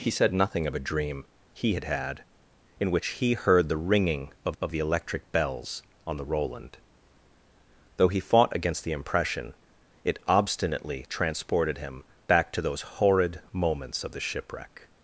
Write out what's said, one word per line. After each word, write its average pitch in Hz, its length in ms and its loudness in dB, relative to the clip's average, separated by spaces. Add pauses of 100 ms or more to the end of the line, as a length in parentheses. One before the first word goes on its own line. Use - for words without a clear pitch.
He - 80 0
said 107 240 4
nothing 92 320 2
of 73 80 -2
a 73 60 -4
dream 71 460 -4 (280)
he 107 220 0
had 90 100 -4
had, 131 380 -6 (580)
in 98 100 0
which 87 180 2 (120)
he 120 140 4
heard 90 340 4
the 78 80 0
ringing 82 560 0 (140)
of 85 160 -2
of 85 100 -4
the 80 80 -4
electric 78 540 -2
bells 67 500 -2 (240)
on 80 80 -4
the 71 80 -6
Roland. 73 540 -4 (1200)
Though 92 100 6
he 92 140 0
fought - 340 4
against 87 300 -4
the 82 80 -2
impression, 69 600 -4 (500)
it - 240 -2
obstinately 80 800 0
transported 80 680 0
him 67 260 -10 (240)
back 85 240 4
to - 80 -2
those 73 220 -2
horrid 92 580 2 (100)
moments 78 540 -2
of - 80 -8
the - 80 -8
shipwreck. - 680 -10 (160)